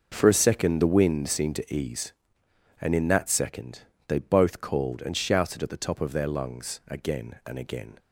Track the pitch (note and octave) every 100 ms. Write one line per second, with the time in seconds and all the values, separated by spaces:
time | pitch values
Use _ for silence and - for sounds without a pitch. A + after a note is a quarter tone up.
0 | _ - G#2+ G2+ - G#2+ F2+ E2 E2 G2
1 | F#2 D2+ C#2 - D#2 C#2+ - D2+ C2 A#1
2 | - _ _ _ _ _ _ _ E2+ E2
3 | E2 F#2 - - C2+ - B1 - - _
4 | - D2 - F#2+ F2+ - - C#2+ C2 B1
5 | - E2 - G2 E2+ - D2+ - - D#2+
6 | D2+ D2 D2 D2 B1+ B1 - - - D2
7 | - C#2 A1+ - A1+ B1+ B1 B1+ G#1+ G1+
8 | _